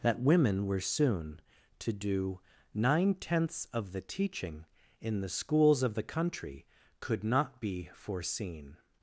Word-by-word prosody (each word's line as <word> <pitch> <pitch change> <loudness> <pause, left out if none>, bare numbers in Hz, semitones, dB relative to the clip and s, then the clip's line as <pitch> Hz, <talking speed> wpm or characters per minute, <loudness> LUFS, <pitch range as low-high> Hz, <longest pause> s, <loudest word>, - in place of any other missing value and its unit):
That 120 -1 +2
women 125 - +5
were 100 -1 0
soon 95 - 0 0.4
to 115 - -2
do 95 -2 -2 0.3
nine 150 - +4
tenths 165 -2 -1
of 110 -5 -3
the 95 0 -5
teaching 95 - -4 0.3
in 110 -3 -2
the 95 - -5
schools 150 - +5
of 120 -4 +1
the 110 - -1
country 165 - -4 0.3
could - - -2
not 125 +3 +1
be 90 -6 -5
foreseen. 85 -5 -5
110 Hz, 140 wpm, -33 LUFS, 95-150 Hz, 0.4 s, women